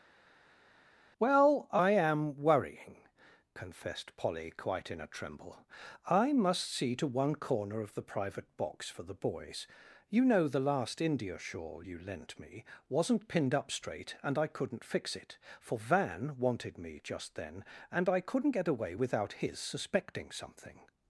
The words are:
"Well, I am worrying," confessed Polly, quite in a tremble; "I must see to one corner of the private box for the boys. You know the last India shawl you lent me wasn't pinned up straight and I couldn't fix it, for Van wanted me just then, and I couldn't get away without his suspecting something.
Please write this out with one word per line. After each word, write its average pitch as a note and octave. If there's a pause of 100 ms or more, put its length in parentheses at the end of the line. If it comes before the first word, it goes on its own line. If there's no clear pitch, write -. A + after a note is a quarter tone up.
(1160)
"Well, C#4
I F#3
am D3+
worrying," C3+ (460)
confessed -
Polly, E2
quite F#2
in E2+
a D2+
tremble; - (400)
"I A3+
must F#3
see B2
to D#3
one C3+
corner G#2+
of G#2+
the A#2
private -
box -
for -
the F2+
boys. D#2+ (440)
You A#3+
know F#3+
the C#3
last C3+
India A2+
shawl E2
you F2+
lent F2+
me F#2 (240)
wasn't E3+
pinned C#3+
up C#3
straight -
and C#3+
I D#3
couldn't B2
fix -
it, - (240)
for -
Van B2+
wanted A#2+
me D#2+
just -
then, E2+ (240)
and F3+
I F#3
couldn't C4+
get F#3
away A2
without A2+
his -
suspecting -
something. - (240)